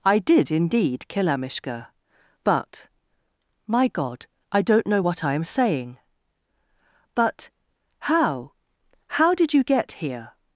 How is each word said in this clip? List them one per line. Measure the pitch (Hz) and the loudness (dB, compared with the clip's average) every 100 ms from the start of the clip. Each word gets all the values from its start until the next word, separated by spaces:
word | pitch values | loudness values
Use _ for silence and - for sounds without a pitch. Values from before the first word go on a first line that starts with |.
I | 196 208 | 2 2
did | 190 330 139 | 4 4 4
indeed | 156 170 233 165 127 - | 0 2 2 0 -2 -6
kill | 202 180 | -2 -2
Amishka, | 139 131 - 135 117 117 _ _ _ _ _ | -2 -4 -8 -8 -10 -12 _ _ _ _ _
but... | - 151 - - - _ _ _ _ _ _ _ - | 0 0 -2 -18 -20 _ _ _ _ _ _ _ -4
my | 233 262 | 0 0
God, | - 135 123 - _ _ | -2 -6 -8 -18 _ _
I | 202 | 0
don't | 196 220 202 | 4 2 2
know | 202 | 0
what | 175 170 | 0 -2
I | 147 | -2
am | 143 | -2
saying!" | 165 - 240 143 123 127 _ _ _ _ _ _ _ _ _ _ _ | -2 0 0 -2 -6 -16 _ _ _ _ _ _ _ _ _ _ _
"But | - 233 - - _ _ _ _ _ | -2 -2 -2 -20 _ _ _ _ _
how, | - 330 233 131 123 _ _ _ _ _ _ | -2 0 0 -4 -10 _ _ _ _ _ _
how | - 330 | 0 2
did | 359 330 | 2 2
you | 285 | 2
get | 254 269 - | 2 0 -2
here?" | - 151 123 113 _ _ | -8 -8 -8 -14 _ _